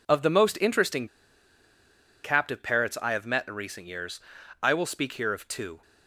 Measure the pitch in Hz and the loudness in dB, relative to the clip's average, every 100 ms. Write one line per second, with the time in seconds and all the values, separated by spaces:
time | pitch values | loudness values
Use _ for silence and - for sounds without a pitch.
0 | - 147 156 180 214 - 208 233 185 139 | 2 2 4 6 4 4 2 2 0 -2
1 | 117 _ _ _ _ _ _ _ _ _ | -8 _ _ _ _ _ _ _ _ _
2 | _ _ - 147 - 120 - 117 117 - | _ _ 0 0 0 -8 0 2 2 -2
3 | 117 110 110 127 - 104 101 - 87 90 | -2 -2 0 -2 -2 -8 -8 -10 -10 -10
4 | 87 - - - - - 123 156 175 - | -10 -12 -16 -20 -20 0 2 2 0 -4
5 | 135 - 113 101 - - 98 82 _ _ | -6 -2 -2 -2 -6 -8 -8 -10 _ _